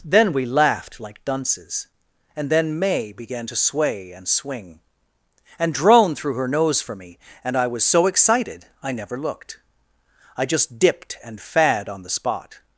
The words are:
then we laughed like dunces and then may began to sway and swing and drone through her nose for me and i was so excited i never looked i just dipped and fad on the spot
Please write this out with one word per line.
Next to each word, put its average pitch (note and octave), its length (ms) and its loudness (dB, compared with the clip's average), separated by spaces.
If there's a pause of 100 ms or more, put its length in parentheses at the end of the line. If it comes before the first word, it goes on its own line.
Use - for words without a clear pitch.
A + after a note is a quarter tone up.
then F#3+ 300 4
we C3+ 120 0
laughed B2+ 540 0
like G#2 260 -14
dunces C3+ 640 -4 (480)
and C#3+ 140 -4
then D#3 300 2
may D3+ 320 -2
began A#2 360 -8
to A2 80 -12
sway A2+ 560 -2
and F#2 160 -12
swing G2+ 520 -6 (760)
and E3 160 0
drone F#3+ 420 6
through C#3 200 -4
her B2+ 120 -2
nose D3+ 340 0
for A2+ 140 -10
me F2+ 240 -18 (240)
and B2+ 140 -2
i B2 100 2
was A#2+ 160 -4
so F3 240 4
excited F#3+ 580 0 (160)
i C3+ 120 -4
never A#2+ 260 -8
looked - 400 -8 (800)
i C3 80 0
just B2+ 340 -2
dipped - 440 2
and A2+ 180 -14
fad B2 480 2
on G2 140 -10
the F2+ 60 -14
spot - 500 -6 (200)